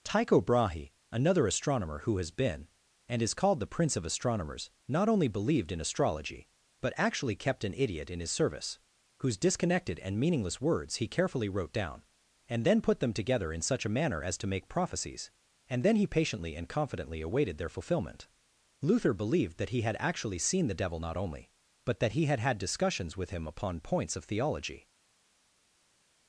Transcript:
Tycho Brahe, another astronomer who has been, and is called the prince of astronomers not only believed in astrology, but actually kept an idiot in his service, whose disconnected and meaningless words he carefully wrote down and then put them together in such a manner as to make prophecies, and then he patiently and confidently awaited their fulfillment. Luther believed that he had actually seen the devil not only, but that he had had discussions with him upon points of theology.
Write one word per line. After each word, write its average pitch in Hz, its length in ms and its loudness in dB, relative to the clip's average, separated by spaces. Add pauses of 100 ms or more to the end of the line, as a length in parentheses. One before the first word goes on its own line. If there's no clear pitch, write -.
Tycho 208 380 6
Brahe, 95 500 2 (200)
another 139 360 4
astronomer 90 520 0
who 107 180 2
has 85 140 -2
been, 78 360 -2 (400)
and 120 140 -2
is 110 140 0
called 190 240 4
the 101 80 -2
prince - 280 0
of 85 100 -2
astronomers 80 640 -2 (180)
not 170 200 2
only 202 200 4
believed 104 440 0
in 87 80 -2
astrology, 76 720 -2 (320)
but 127 160 -2
actually 147 380 0
kept - 280 -2
an 98 120 -2
idiot 92 340 -2
in 90 100 -6
his 85 120 -4
service, - 480 -2 (400)
whose 123 180 0
disconnected 175 640 0
and 98 200 -2
meaningless 123 400 2
words 120 360 0
he 113 120 -2
carefully 143 400 0
wrote 92 240 -2
down 87 320 -4 (460)
and 117 160 -2
then 208 160 6
put - 180 2
them 120 140 2
together 101 400 0
in 82 80 -2
such - 240 0
a 104 100 0
manner 120 280 0
as 90 140 -4
to 113 100 -4
make 95 200 -2
prophecies, - 640 -4 (360)
and 123 160 -2
then 214 140 6
he 208 100 4
patiently 92 480 0
and 82 120 -6
confidently 82 540 -4
awaited 87 380 0
their 82 100 -4
fulfillment. 95 580 -4 (540)
Luther 180 320 4
believed 107 440 0
that 98 120 -2
he 120 120 0
had 107 180 0
actually 123 400 -4
seen 185 260 2
the 107 80 0
devil 87 260 -2
not 82 180 -4
only, 80 340 -6 (340)
but 120 140 0
that 110 140 2
he 151 120 2
had 143 140 2
had 120 180 0
discussions 98 580 -2
with 92 140 -4
him 85 160 -6
upon 85 360 -6
points 147 340 -2
of 95 80 -8
theology. 101 680 -4 (1400)